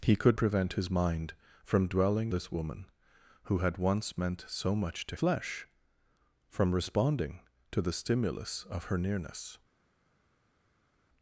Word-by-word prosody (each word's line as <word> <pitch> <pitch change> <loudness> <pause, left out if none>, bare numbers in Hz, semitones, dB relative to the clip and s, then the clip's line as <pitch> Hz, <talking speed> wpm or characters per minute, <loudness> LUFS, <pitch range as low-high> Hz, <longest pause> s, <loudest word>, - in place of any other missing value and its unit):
He 110 - +7
could 120 +2 +5
prevent 100 -5 +2
his 95 -2 -2
mind 85 -3 0 0.3
from 95 -2 +3
dwelling 100 +5 +2
this 90 +1 -3
woman 85 +4 -6 0.5
who 100 - +1
had 90 -1 0
once 95 +4 +1
meant 90 0 -3
so 95 +2 0
much 100 -5 -3
to - - -7
flesh - - -1 0.8
from 90 -3 +2
responding 95 - +1 0.3
to - - +1
the 90 -2 -2
stimulus 120 +6 -1
of 85 - -7
her 95 - -1
nearness. 90 -4 -4
95 Hz, 135 wpm, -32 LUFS, 90-105 Hz, 0.8 s, He